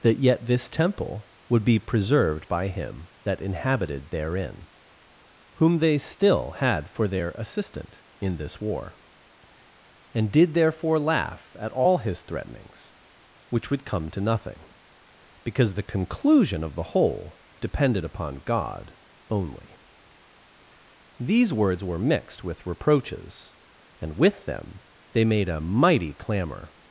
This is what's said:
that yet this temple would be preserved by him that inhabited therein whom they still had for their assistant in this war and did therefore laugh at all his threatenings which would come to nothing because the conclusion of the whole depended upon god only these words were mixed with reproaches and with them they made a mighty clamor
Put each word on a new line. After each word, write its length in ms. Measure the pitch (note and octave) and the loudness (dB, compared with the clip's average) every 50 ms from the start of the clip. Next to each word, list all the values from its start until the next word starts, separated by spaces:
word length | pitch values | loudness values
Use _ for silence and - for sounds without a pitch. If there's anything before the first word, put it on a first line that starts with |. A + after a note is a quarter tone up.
that 180 | - A#2 A2+ - | 6 4 4 6
yet 280 | C3+ B2 B2 - A#2 | 4 4 4 2 0
this 200 | A#2 B2 B2 - | 0 0 0 0
temple 600 | - - - D#3+ F#3+ G3+ - - - - G#2+ - - - - - | -4 -2 0 0 0 0 -2 -6 -6 -6 -10 -12 -16 -20 -20 -2
would 160 | - A#2+ A#2 G2+ | 2 2 4 4
be 160 | A#2+ A#2 G#2+ | 4 4 4
preserved 680 | - - - A2+ F#2+ G#2+ C#3 C#3+ G#2 D#2+ D2+ D#2 - | 2 0 0 0 2 4 4 4 4 2 0 -2 -4
by 200 | - F2 F2 F#2 | -4 -2 -2 -2
him 420 | G2 F2+ G2 D2 G#1+ G1+ C#2 E2+ - _ - - | -4 -4 -6 -6 -8 -8 -12 -16 -20 _ -8 -4
that 180 | G2+ F#2+ - | -4 -4 -2
inhabited 680 | E2+ G2 F#2 - - C3 C3+ A2+ F#2 D2 C#2+ C#2 C#2 - | -4 -6 -4 -2 -2 -2 0 0 -2 -4 -4 -8 -8 -6
therein 560 | - D#2+ D#2 D#2+ F2 F#2+ F#2 B1+ G1+ G1+ - - - - - - - _ - _ - - - _ _ _ _ _ - | -6 -4 -4 -2 -2 -4 -4 -6 -10 -14 -18 -20 -20 -20 -20 -20 -20 _ -20 _ -20 -20 -20 _ _ _ _ _ 0
whom 220 | - D#3+ E3 F3 | 2 4 4 4
they 200 | D#3+ D#3 D#3+ D3+ | 4 4 2 2
still 540 | C#3+ - - - - G3 G3+ C#3+ D#2+ A#1+ C2 D#2+ | 2 -2 -6 -2 2 4 4 4 4 0 -4 -6
had 320 | - C3+ B2+ G#2 D#2 C#2+ - | -2 0 0 0 0 -4 -6
for 180 | - - A2 | -2 -2 0
their 240 | G2 F#2 F2+ E2+ E2+ | 0 0 -2 -2 -4
assistant 720 | - - A2 - - G#2+ G2+ - - - - - - - _ _ _ _ | -6 -8 -10 -6 -6 -6 -6 -6 -10 -14 -14 -14 -18 -20 _ _ _ _
in 180 | G2+ F#2+ F2+ | -4 -4 -4
this 220 | D2+ D2+ C#2+ - - | -4 -6 -10 -8 -6
war 380 | G#2+ G#2+ F#2+ C2+ - - - - - - _ _ _ _ - _ - - - - - - _ - _ - - - - _ | -4 -4 -4 -4 -8 -10 -16 -20 -20 -20 _ _ _ _ -20 _ -20 -20 -20 -20 -20 -20 _ -20 _ -20 -20 -20 -20 _
and 200 | - A#2 A2 G#2 | -2 0 0 4
did 240 | G2 D3+ F3 E3+ D3 | 6 4 4 6 4
therefore 420 | E3+ D#3+ D#3+ D#3 - - D#3+ D#3+ | 2 2 2 0 0 0 0 0
laugh 580 | D#3 D3 D3+ D#3+ A#2+ D#2 - - - - - - - | 2 2 0 0 0 -2 -4 -8 -12 -18 -20 -12 -8
at 120 | G#2+ A2 | -8 -6
all 280 | - C3 B2+ F3+ F#3 D#3 | -2 2 4 4 4 2
his 220 | G#2 A2+ F2 - | 0 -2 -4 -4
threatenings 720 | - - E2+ C#2 - - A#1 G#1 - - - - - - - - - - - _ - _ _ _ - _ | -6 -8 -8 -8 -6 -8 -14 -16 -18 -20 -20 -20 -20 -20 -20 -20 -20 -20 -20 _ -20 _ _ _ -8 _
which 200 | B2 A#2 - - | -2 -2 0 -2
would 160 | C#3+ C#3 - | -4 -4 -2
come 240 | - - F2+ D#2 D#2+ | -4 -4 -4 -4 -4
to 120 | - G2 | -6 -2
nothing 380 | G2 A2 A#2 A2 - A2 G2+ - - - - _ _ _ - - _ - - _ - - - - _ | 0 0 0 0 -2 -8 -14 -14 -20 -20 -20 _ _ _ -20 -20 _ -20 -20 _ -20 -20 -20 -10 _
because 320 | A#2 G#2 - B2 G#2 F#2 | -4 2 2 2 2 2
the 160 | G2+ G2 - | -4 -6 -4
conclusion 720 | - G2+ F#2 - - - - C#4 D#4 C#4+ G3+ A2 G2 D#2+ D#2+ | -2 -2 -2 -2 -6 0 4 6 6 6 6 4 0 -4 -4
of 120 | D#2 D2 | -4 -6
the 140 | E2 E2 - | -6 -8 -2
whole 500 | - F#3+ D#3 F2+ B1 G1+ G1+ D#2+ - - - _ - - | 2 2 2 2 0 -2 -8 -12 -16 -20 -20 _ -10 -8
depended 440 | - - - - C#3+ C3 A2+ F#2+ D#2 | -8 -6 -2 0 0 2 2 0 -2
upon 380 | D#2+ - - E2+ D2 C2+ C#2 | -4 -6 -6 -6 -6 -6 -8
god 520 | - - A#2+ A2 D2 A1 G1+ G1+ G1+ - - - - _ _ _ _ - | -4 -2 -2 -2 -2 -4 -8 -10 -14 -16 -20 -20 -20 _ _ _ _ -4
only 480 | A2 G2+ F#2 D2+ B1+ G1+ - - - - - - _ _ - - - - - _ - _ - _ _ _ - - - - - - - _ - - _ - | -2 -2 -2 -4 -8 -12 -18 -20 -20 -20 -20 -20 _ _ -20 -20 -20 -20 -20 _ -20 _ -20 _ _ _ -20 -20 -20 -20 -20 -20 -20 _ -20 -20 _ -8
these 340 | A#2+ C3+ G#3+ A#3+ B3 G3+ D3 | -2 2 4 4 4 4 4
words 300 | G#2+ G#2+ F#2+ F#2 F2 G2 | 2 2 2 2 0 -4
were 160 | F2+ E2+ E2 | -4 -4 0
mixed 440 | G#2 C#3+ D#3+ F#2+ - - - - - | 0 0 0 0 -2 -10 -16 -10 -8
with 220 | F2+ D#2 - - | -8 -8 -8 -8
reproaches 880 | F2+ E2+ - - D3+ D3+ C#3 - - - F2+ F2 - - - - - - _ - _ _ _ _ _ _ - | -8 -8 0 4 4 4 4 2 -4 -12 -12 -12 -14 -16 -16 -16 -18 -20 _ -20 _ _ _ _ _ _ -10
and 180 | D#2 D#2 D#2 | -8 -8 0
with 280 | F#2 C#3+ G3+ G3+ - - | 2 2 2 2 0 -8
them 340 | - B1+ G1+ G1+ - - F#2+ - _ _ - - - | -6 -6 -6 -8 -14 -18 -20 -20 _ _ -20 -20 -2
they 140 | - A#2 A2+ | 0 2 4
made 240 | A2+ A2 G#2+ G2 F2 | 4 4 2 2 0
a 120 | E2 D#2 | -2 -4
mighty 520 | D#2 E2+ G2 A#2 D3+ F#3 E3+ A2 F2 D2+ C#2+ | -2 0 2 4 4 4 4 2 0 -4 -8
clamor 580 | - - - G#2+ G2 F2+ D#2 A#1 G1+ - - - - - - | -10 -6 -4 -2 -2 -2 -4 -6 -10 -14 -18 -20 -20 -20 -20